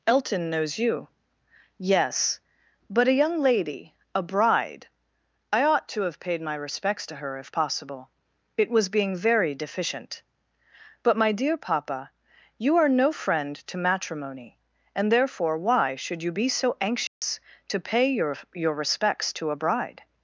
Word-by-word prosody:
Elton 220 -9 +2
knows 155 +1 -2
you." 235 0 0 0.7
"Yes: 190 0 +2 0.5
but 240 +5 +4
a 260 - +6
young 300 +5 +3
lady, 205 - +1 0.2
a 195 - +1
bride, 200 +6 +2 0.7
I - - +5
ought 300 0 +3
to 215 - -3
have 180 -5 -3
paid 175 -2 -3
my 155 -1 -4
respects 150 +8 -3
to 160 - -11
her 140 -1 -6
if 135 +1 -14
possible. 140 -4 -3 0.5
It 435 -2 +2
was 220 -3 +2
being 195 -3 +2
very 205 -6 +3
deficient." 155 +4 -5 0.8
"But, 230 -3 +4
my 220 -1 +4
dear 280 +10 0
papa, - - -3 0.5
you 285 +9 +3
are 320 -3 +6
no 265 +1 +4
friend 145 - -2
to - - -9
matrimony; 150 - -3 0.4
and 205 +2 +1
therefore 230 -10 +2
why 170 - +2
should 170 +4 -6
you 175 - -1
be 210 +8 0
so 255 -1 +1
anxious 215 +5 -2 0.3
to 200 - -2
pay 240 +7 +2
your 155 - 0 0.2
your 160 -3 -1
respects 150 +8 +1
to 155 -2 -3
a 150 - -3
bride? 160 +3 -2
190 Hz, 155 wpm, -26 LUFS, 155-235 Hz, 0.8 s, a